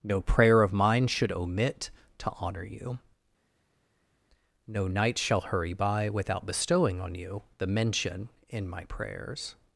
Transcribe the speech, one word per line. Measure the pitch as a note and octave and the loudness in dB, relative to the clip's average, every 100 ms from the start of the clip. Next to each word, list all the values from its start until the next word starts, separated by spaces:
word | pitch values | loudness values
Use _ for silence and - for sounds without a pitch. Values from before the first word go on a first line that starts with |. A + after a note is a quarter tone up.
No | G#2 G2 | 0 -2
prayer | - - A2+ A2+ | 2 6 8 8
of | G2+ | 6
mine | G2 G#2 A#2+ B2+ | 4 4 4 0
should | - A#2 | 0 -2
omit | F2+ F2 F2+ C3 - - - _ - | -2 -4 -2 -2 -4 -14 -16 _ -8
to | - - | -8 -4
honor | F2+ F2 | -6 -6
you. | G#2 - B2 B2+ _ _ _ _ _ _ _ _ _ _ _ _ _ _ _ _ - | -12 -10 -10 -10 _ _ _ _ _ _ _ _ _ _ _ _ _ _ _ _ -6
No | G#2+ F#2+ | -2 0
night | F#2+ A2+ A#2+ | 2 2 0
shall | - G#2 | 2 2
hurry | - F#2+ E2+ | 2 -2 -2
by | F#2+ G2+ G#2+ G#2+ | 0 0 0 0
without | G#2 F#2+ F#2+ F#2+ | -2 -2 -4 -4
bestowing | - - F3 C#3 F2+ | -4 0 2 2 0
on | F2+ | -6
you | F2 F2+ G2+ - _ | -8 -8 -10 -12 _
the | F#2+ | 0
mention | G#2+ A2+ G#2 F#2 F2+ A2+ _ _ | 2 2 0 -4 -6 -12 _ _
in | A2+ F#2+ | -8 -6
my | F2+ | -8
prayers. | - - G#2 - - C#3+ - - _ | -10 -10 -8 -8 -10 -10 -12 -14 _